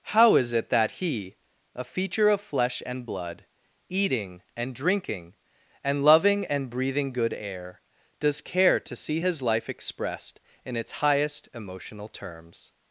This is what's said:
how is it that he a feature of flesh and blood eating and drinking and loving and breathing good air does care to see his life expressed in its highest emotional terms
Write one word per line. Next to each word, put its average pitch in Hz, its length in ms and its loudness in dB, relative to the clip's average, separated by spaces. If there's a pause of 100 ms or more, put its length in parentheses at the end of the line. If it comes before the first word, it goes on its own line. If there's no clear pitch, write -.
how 220 320 6
is 120 180 4
it 113 160 0
that 113 220 4
he 113 440 -4 (400)
a 123 80 -8
feature 190 460 0
of 202 120 2
flesh 127 440 0
and 123 220 -6
blood 90 400 -6 (440)
eating 123 540 -2 (140)
and 123 180 -6
drinking 123 600 -4 (480)
and 143 200 0
loving 175 440 6
and 139 240 -2
breathing 131 420 -2
good 117 200 0
air 92 480 -8 (380)
does 147 220 2
care 175 400 2
to - 160 -8
see 156 240 -2
his 165 240 -2
life 113 260 0
expressed - 720 -6 (240)
in 120 120 -6
its - 260 -6
highest 147 500 0
emotional 104 560 -10
terms 82 600 -12 (200)